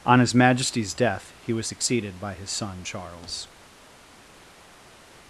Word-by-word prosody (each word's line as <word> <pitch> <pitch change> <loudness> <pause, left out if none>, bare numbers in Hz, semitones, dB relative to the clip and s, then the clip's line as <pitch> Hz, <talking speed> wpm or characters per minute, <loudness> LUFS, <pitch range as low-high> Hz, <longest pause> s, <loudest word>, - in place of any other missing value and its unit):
On 125 +1 +8
his 120 -2 +4
Majesty's 125 -6 +4
death - - -1
he 115 - -4
was 115 -2 -3
succeeded 105 -7 -2
by 100 -2 -7
his 95 +1 -13
son 95 -5 -5
Charles. 85 0 -9
105 Hz, 125 wpm, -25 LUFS, 90-120 Hz, -, On